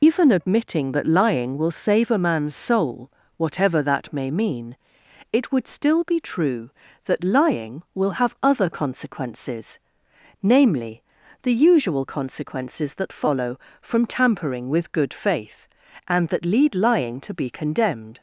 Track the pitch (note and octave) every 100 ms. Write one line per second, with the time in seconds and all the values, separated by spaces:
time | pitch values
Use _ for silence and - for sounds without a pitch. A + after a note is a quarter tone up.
0 | D4+ E4+ D#4 F#3 - G#3+ - D#3+ C3+ C3+
1 | - E3+ A3 C#3 B2 C#3 E3 - - G#3
2 | A#3 G#3+ F3 E3 D3 - - A#3 D3 -
3 | - _ _ _ D#3+ - F#3+ E3 C#3 C#3
4 | - C#3+ C3+ E3 A3 B2 A#2 - _ _
5 | _ - - B3 - C4 - - C#4+ D#4+
6 | E4 E4+ - - D3+ B2 A#2 _ - _
7 | - F#3 F3+ A#3+ E4 B2+ A2 C3+ _ F#3+
8 | F#3+ E3+ B3 - C#4 C#4 F3 - C#3 B2
9 | D3 - B2+ - - A#2 - - _ _
10 | _ _ _ _ F#3+ C4 C4+ C#3+ A2+ A2+
11 | _ _ _ - B3 A#3 D#4+ E4+ G3 C#3
12 | C3+ D3+ C3+ - D3 C3+ B2+ - D3 -
13 | F#3+ - - C3+ B2 B2+ - - - A#3
14 | A#3 - B3 G#3 D3+ B2+ B2+ D#3+ E3 E3
15 | C#3 - G#3+ D3+ G#2 - _ _ _ -
16 | - F3+ E3+ F3+ E3+ A3 D4 F#3+ A3+ G#3+
17 | A#2+ B2 - F3 B2+ - D3+ D#3 A3 A#2
18 | A2 -